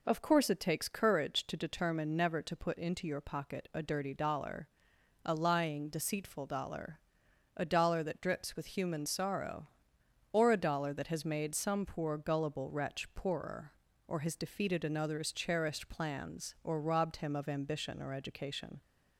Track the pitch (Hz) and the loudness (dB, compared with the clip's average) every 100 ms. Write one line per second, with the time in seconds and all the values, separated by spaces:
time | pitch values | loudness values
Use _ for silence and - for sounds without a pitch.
0 | - 220 - 302 247 185 - 156 - - | 0 0 6 6 8 2 2 0 0 2
1 | 226 180 139 - - 160 160 - 175 160 | 4 6 2 -2 -2 -4 -4 0 0 0
2 | 151 160 175 160 - 165 - 160 170 180 | 0 2 2 0 -4 -4 -4 -2 -2 -2
3 | 170 143 - 143 139 135 - 160 156 147 | -4 -4 -4 -6 -6 -10 -6 -8 -2 -2
4 | 139 135 151 147 - - 151 _ _ _ | -2 -2 0 0 -2 -8 -10 _ _ _
5 | _ _ - 160 170 170 165 147 147 160 | _ _ -2 2 4 4 2 -2 -4 -4
6 | - 202 - - 135 135 135 - - 156 | -2 -2 -4 -10 -4 -4 -4 -6 -8 -14
7 | _ _ _ _ _ - 170 170 170 170 | _ _ _ _ _ -6 4 6 6 4
8 | 151 - 180 180 - - - - 180 156 | 0 -2 0 0 -2 -8 -6 -2 -2 -2
9 | 147 - 190 190 - 82 151 _ _ _ | -2 -2 0 -2 -4 -8 -12 _ _ _
10 | _ _ _ 208 233 214 165 143 143 143 | _ _ _ 6 6 6 4 2 0 -2
11 | 143 165 156 151 151 151 - 202 190 - | -2 0 0 0 0 -2 0 0 -2 -2
12 | 156 151 151 160 156 143 131 147 139 - | 0 0 0 2 2 -2 -4 -2 -2 -4
13 | - - 190 160 - - 151 _ _ _ | -8 -4 0 0 -2 -8 -10 _ _ _
14 | - 160 160 - 160 - 202 175 156 156 | -6 -2 -2 -4 -8 -2 0 2 0 0
15 | 156 151 160 - - 170 156 143 - - | 0 -2 -4 -4 0 2 0 -2 -10 -4
16 | 160 135 80 - - - - 160 156 160 | -4 -2 -6 -8 -12 -8 -4 -2 2 2
17 | 165 - 151 147 143 143 139 151 - 131 | 2 0 -2 -2 -2 -4 -2 -4 -4 -6
18 | 139 135 - - 143 139 - 143 _ _ | -6 -6 -8 -8 -6 -6 -8 -14 _ _
19 | _ | _